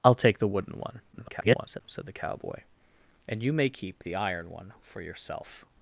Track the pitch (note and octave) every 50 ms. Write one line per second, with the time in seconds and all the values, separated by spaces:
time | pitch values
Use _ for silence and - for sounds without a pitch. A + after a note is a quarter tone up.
0 | - C3 B2 - - A#2 G2+ - A2 G2+ G2 F#2+ - - - - - - - A#2
1 | _ _ - - A#2 - - - - G#2 - - - - - - _ - - -
2 | - - - - - - G1+ - - G1+ G1+ - - _ - _ _ _ _ -
3 | - _ - _ _ - A#2 A2 A#2 C3+ D#3 D#3 C#3 C3 - - - F#2+ - _
4 | - F2 F2 F#2+ G#2 F#2+ F2+ E2+ E2+ F2 E2 D#2+ - G2 - - - - - -
5 | E2 D#2+ - - - - D#2+ - - - - - - _ _ _